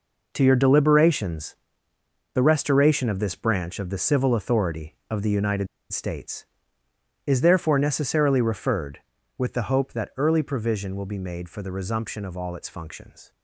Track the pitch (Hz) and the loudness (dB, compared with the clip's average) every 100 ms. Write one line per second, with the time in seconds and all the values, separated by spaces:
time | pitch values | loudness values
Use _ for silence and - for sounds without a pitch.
0 | _ _ _ - 131 131 131 143 147 151 | _ _ _ 2 4 6 6 4 6 6
1 | 165 156 92 82 - _ _ _ _ _ | 4 2 -4 -6 -8 _ _ _ _ _
2 | _ _ _ - 131 156 - 139 147 147 | _ _ _ 2 2 2 2 4 4 2
3 | 120 95 101 - 113 98 87 - 92 92 | -2 -2 -4 -2 0 0 -2 -6 -6 -4
4 | - 143 131 117 - 117 90 80 78 _ | 0 2 2 0 0 0 0 -4 -10 _
5 | _ 107 104 104 104 101 98 _ _ - | _ -2 0 0 0 -2 -4 _ _ -8
6 | 104 78 - - _ _ _ _ _ _ | -6 -8 -10 -14 _ _ _ _ _ _
7 | _ _ - 131 160 180 - 139 143 139 | _ _ -2 2 4 4 2 2 2 -2
8 | 143 143 147 135 113 110 - 101 71 73 | -2 0 2 2 0 -2 -2 -2 -4 -12
9 | _ _ _ - 127 123 107 135 135 117 | _ _ _ -6 -4 -2 -2 -2 -2 -6
10 | 98 - 151 165 143 131 113 107 98 98 | -8 -2 0 0 -2 -2 -2 -2 -4 -6
11 | 98 104 92 87 87 - 95 92 95 113 | -6 -6 -6 -6 -8 -8 -6 -6 -4 -4
12 | 110 107 98 90 90 87 - 85 80 - | -6 -8 -8 -6 -6 -8 -10 -12 -12 -14
13 | - - - _ | -18 -20 -20 _